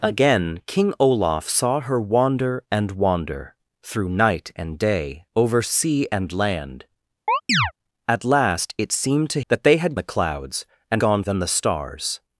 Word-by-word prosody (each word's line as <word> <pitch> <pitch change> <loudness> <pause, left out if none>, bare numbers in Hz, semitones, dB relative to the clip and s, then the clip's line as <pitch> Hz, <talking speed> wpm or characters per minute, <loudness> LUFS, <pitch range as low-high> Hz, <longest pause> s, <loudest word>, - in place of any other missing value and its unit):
Again 105 -7 +2
King 195 +1 0
Olaf 105 -13 +2
saw 125 +3 +2
her 130 -5 -2
wander 125 +3 +1
and 105 -2 -1
wander, 90 -5 -2 0.3
through 100 -4 -4
night 110 +4 +1
and 80 -2 -9
day, 90 -6 -2
over 120 +1 +3
sea 145 +3 +1
and 95 -4 -3
land. 90 -10 -3 1.2
At 115 +1 +1
last 120 - +2
it 105 - -3
seemed 145 +3 +1
to 145 - -1
that - - +1
they 150 +2 +8
had 170 -3 -2
the - - -6
clouds 70 -5 -3 0.3
and - - +1
gone 105 -2 +2
than 100 -1 -2
the 90 - -3
stars. - - -1
105 Hz, 150 wpm, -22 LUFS, 90-130 Hz, 1.2 s, they